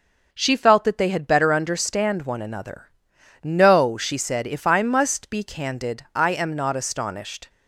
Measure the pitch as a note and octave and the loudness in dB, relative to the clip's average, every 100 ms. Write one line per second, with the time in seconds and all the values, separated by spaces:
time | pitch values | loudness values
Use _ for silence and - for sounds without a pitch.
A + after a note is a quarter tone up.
0 | _ _ _ - - C4 A3+ G#3+ - - | _ _ _ -6 -2 2 6 6 4 0
1 | F#3+ F#3 D3 D3+ D#3 D#3 D#3+ F3 - G3+ | -2 -2 2 4 4 2 0 -4 -4 -2
2 | G#3+ G3 C3+ A#2+ G#2+ A2 G2 - - _ | -2 -2 -6 -8 -8 -10 -10 -14 -18 _
3 | _ _ - _ D3+ E3+ G3 F3+ B2+ A2+ | _ _ -20 _ -4 4 6 8 4 -2
4 | - C#3 - B2 A#2 D3 F3 F3 A#3 B3+ | -6 -6 -4 -4 -4 -4 0 2 2 0
5 | C#4 - - G#3 G#3 - C3+ B2+ B2 A2+ | 0 -4 -6 -8 -8 -8 -8 -6 -6 -8
6 | - - E3 F3 D#3+ D3+ C3+ C3 - - | -8 0 0 0 -4 -2 -4 -4 -6 -6
7 | A2+ F#2+ G#2 - - _ | -6 -8 -12 -16 -18 _